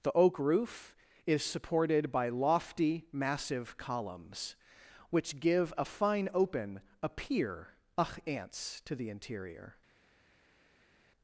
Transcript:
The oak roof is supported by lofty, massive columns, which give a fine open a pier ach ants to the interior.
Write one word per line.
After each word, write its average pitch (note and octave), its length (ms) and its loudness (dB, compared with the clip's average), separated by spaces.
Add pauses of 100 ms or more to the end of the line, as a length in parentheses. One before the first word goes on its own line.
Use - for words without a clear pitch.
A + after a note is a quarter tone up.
The D3 100 2
oak F3+ 260 8
roof E3 560 0 (300)
is D#3 180 4
supported D#3 680 0
by B2 180 0
lofty, D#3 800 2
massive C#3 680 -4
columns, F#2+ 760 -8 (540)
which D#3 300 0
give E3 380 4
a D3 80 0
fine G#3 480 0
open A#2+ 480 0 (220)
a D#3 60 -4
pier G#2+ 600 -4 (300)
ach E3 280 0
ants - 600 -8
to D3 100 -4
the A#2 140 -6
interior. G2 680 -10 (1500)